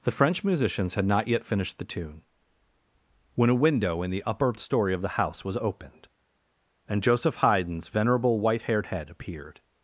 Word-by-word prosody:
The - - +1
French 165 +8 +2
musicians 130 - 0
had 100 - 0
not 100 +3 +2
yet 120 -1 0
finished 100 -4 -3
the - - -9
tune, 80 -2 -9 1.1
when 120 0 +4
a 125 - +5
window 120 - +2
in 90 0 -4
the 95 +2 -4
upper 120 +3 0
story 105 -3 0
of 90 - -3
the 100 - -3
house - - -3
was - - -3
opened, - - -7 0.8
and 105 -1 -2
Joseph 120 +2 +2
Haydn's 85 -4 +2
venerable 120 +1 +2
white 115 +1 +1
haired 105 -3 -1
head - - -7
appeared. - - -13
110 Hz, 175 wpm, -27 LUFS, 95-120 Hz, 1.1 s, a